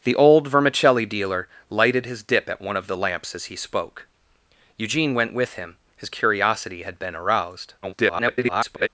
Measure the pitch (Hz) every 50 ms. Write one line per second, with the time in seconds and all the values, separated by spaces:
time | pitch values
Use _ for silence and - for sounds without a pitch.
0 | _ 123 117 - 143 147 151 160 147 139 135 143 143 139 - - - 139 127 120
1 | 113 104 107 104 98 95 92 90 92 _ - - _ _ 110 107 113 120 123 127
2 | 123 127 123 107 107 - 123 104 - - 92 - 95 98 101 95 95 95 95 92
3 | 98 92 87 85 - - - 87 - - 90 - - - - 101 87 - _ -
4 | - _ _ _ _ _ _ _ _ _ _ _ _ _ _ - 110 107 120 156
5 | 160 143 127 120 117 - - 123 127 - - - 90 85 - _ _ _ _ _
6 | - - - - - 110 104 98 98 107 110 - - 92 92 87 85 98 87 -
7 | 95 92 82 80 87 98 110 104 87 87 90 - - - - _ - 95 95 -
8 | 113 101 - 90 117 117 - - - - 90 101 117 - - - - -